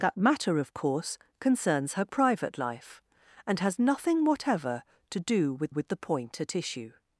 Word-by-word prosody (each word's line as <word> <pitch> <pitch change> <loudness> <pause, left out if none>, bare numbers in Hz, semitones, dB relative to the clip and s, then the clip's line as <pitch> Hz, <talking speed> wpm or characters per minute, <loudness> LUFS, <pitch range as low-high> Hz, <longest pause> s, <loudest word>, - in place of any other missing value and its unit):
That 185 +2 +2
matter, 205 - +4
of 140 -4 -2
course, 145 +2 -2 0.2
concerns 155 - +2
her 195 0 0
private 255 -1 +2
life, 120 -3 -6 0.4
and 200 -3 0
has 195 0 +1
nothing 305 +6 +3
whatever 225 - +1 0.3
to 200 - -3
do 170 - +1
with 145 +2 -5
with 150 +1 -5
the 195 - -2
point 135 -9 -4
at 155 +4 -3
issue." 125 -10 -5
180 Hz, 165 wpm, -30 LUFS, -, 0.4 s, matter